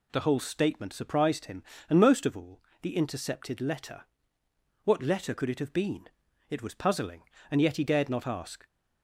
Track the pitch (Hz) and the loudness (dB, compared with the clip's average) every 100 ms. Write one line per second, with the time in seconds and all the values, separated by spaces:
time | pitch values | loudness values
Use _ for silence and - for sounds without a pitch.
0 | _ 135 156 135 - - 151 - 98 - | _ -2 2 0 -2 0 0 0 -12 -10
1 | 127 147 156 151 - 92 - - - 160 | -2 2 2 0 -8 -14 -14 -20 4 8
2 | 233 269 131 98 87 95 _ _ 180 175 | 8 6 2 -4 -14 -20 _ _ -4 -2
3 | 151 131 - 131 - - 131 156 - - | -2 -4 -6 -8 -8 -4 -4 -4 -8 -16
4 | - _ _ _ _ _ _ _ - 202 | -18 _ _ _ _ _ _ _ 0 0
5 | 131 190 - - 127 123 143 175 202 92 | 2 -2 -2 -4 -2 -2 -2 -2 -2 -6
6 | - _ _ _ _ 143 117 - 185 185 | -12 _ _ _ _ -8 -8 0 0 0
7 | 104 85 _ - - 143 156 143 147 151 | -4 -10 _ -20 -2 2 2 2 0 2
8 | 135 123 131 101 82 - - _ _ _ | 0 -4 -4 -8 -8 -16 -20 _ _ _